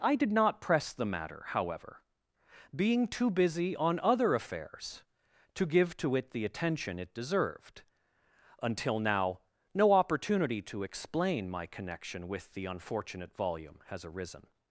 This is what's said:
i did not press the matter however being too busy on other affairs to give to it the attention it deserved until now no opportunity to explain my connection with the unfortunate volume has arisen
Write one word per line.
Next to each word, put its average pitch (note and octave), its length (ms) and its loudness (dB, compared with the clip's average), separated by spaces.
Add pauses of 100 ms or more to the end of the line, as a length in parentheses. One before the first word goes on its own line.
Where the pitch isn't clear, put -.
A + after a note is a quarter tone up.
i C4+ 140 4
did A#3+ 160 2
not G#3+ 300 4
press - 320 2
the A#2+ 120 -2
matter E2 420 -4
however F2 560 -4 (720)
being A3+ 320 4
too B3 220 0
busy F3 460 2
on E3+ 240 2
other A3+ 340 4
affairs - 720 -6 (500)
to F#3+ 120 0
give F3 320 4
to C3 180 0
it C3 160 -2
the A2 140 -2
attention G#2 540 -2
it F2+ 140 -10
deserved B2+ 720 -4 (760)
until A2+ 380 -2
now G2 420 0 (320)
no G3+ 200 6
opportunity F3 720 2
to G2+ 200 -6
explain D3+ 680 -2
my F2+ 160 -6
connection F2 600 -8
with F#2+ 260 -6
the F#2+ 120 -6
unfortunate F#2 680 -8
volume D#2+ 500 -4
has F#2+ 180 -10
arisen E2+ 440 -10 (220)